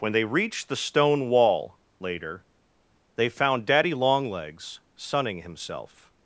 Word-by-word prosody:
When 110 0 -2
they 110 0 +3
reached 195 - -1
the 135 - -4
stone 145 -3 +2
wall, 120 -1 +3 0.2
later, 90 -3 -8 0.7
they 115 - +2
found 125 -2 0
Daddy 155 +4 +4
Longlegs 130 - -2 0.2
sunning 110 - -4
himself. 85 -4 -13
125 Hz, 125 wpm, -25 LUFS, 105-140 Hz, 0.7 s, Daddy